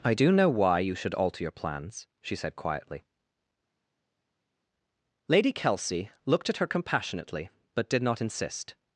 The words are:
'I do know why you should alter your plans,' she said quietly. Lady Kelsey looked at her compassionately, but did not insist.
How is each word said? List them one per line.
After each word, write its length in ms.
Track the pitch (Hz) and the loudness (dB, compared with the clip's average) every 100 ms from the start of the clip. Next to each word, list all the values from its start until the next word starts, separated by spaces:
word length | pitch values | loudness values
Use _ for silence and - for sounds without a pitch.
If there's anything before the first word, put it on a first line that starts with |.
'I 100 | 123 | 0
do 180 | 113 143 | 4 4
know 180 | 190 185 | 6 4
why 300 | 110 95 87 | 4 4 4
you 160 | 95 | 0
should 180 | 90 101 | -4 -4
alter 280 | - 92 - | 0 -2 -2
your 80 | 82 | -8
plans,' 560 | - 80 73 73 - - _ | -6 -6 -6 -10 -14 -20 _
she 140 | - | -10
said 200 | 98 80 | -6 -8
quietly. 480 | - 82 76 - 71 _ _ _ _ _ _ _ _ _ _ _ _ _ _ _ _ _ _ _ _ _ _ - | -6 -6 -6 -8 -16 _ _ _ _ _ _ _ _ _ _ _ _ _ _ _ _ _ _ _ _ _ _ 2
Lady 240 | 170 269 | 4 4
Kelsey 580 | - 135 98 - 87 101 _ - | 0 0 0 -2 -4 -6 _ 0
looked 220 | 165 - | 0 0
at 100 | - | -2
her 80 | 170 | -2
compassionately, 840 | 180 - 131 - 90 - 80 92 _ _ | -2 -2 -2 -2 -10 -8 -10 -10 _ _
but 140 | - 113 | -4 0
did 140 | 127 | 0
not 180 | 123 117 | 0 -2
insist. 540 | 113 - 82 - - - _ | -4 -4 -8 -8 -14 -18 _